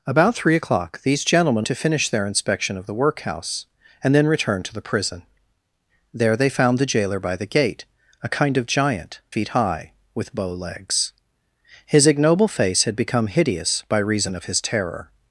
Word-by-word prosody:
About 165 +9 +4
three 165 -8 +2
o'clock 90 - -2
these 140 +1 +1
gentlemen 150 -11 +3
to 135 - -1
finish 155 +2 0
their 105 -4 -1
inspection 100 -1 -1
of 90 - -14
the 105 - -8
workhouse 145 +6 -3 0.4
and 135 +1 +3
then 150 +1 +6
returned 115 - 0
to - - -12
the - - -9
prison. 90 0 -3 0.9
There 115 -1 +2
they 135 +2 +3
found 125 -1 +2
the 140 - +1
jailer 100 -6 -1
by 90 0 -4
the 105 +1 -7
gate, - - 0 0.4
a - - -5
kind 140 -2 0
of 125 -3 0
giant, 140 - -1
feet - - -4
high, - - -2 0.2
with - - -7
bow 95 -2 -5
legs. 90 +1 -2 0.7
His 150 0 +6
ignoble 155 +8 +5
face 95 - +2
had 115 -3 -3
become 120 0 -1
hideous 95 - 0
by 110 - +1
reason 100 -2 -1
of 90 - -11
his - - 0
terror. - - -4
120 Hz, 180 wpm, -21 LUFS, 100-145 Hz, 0.9 s, then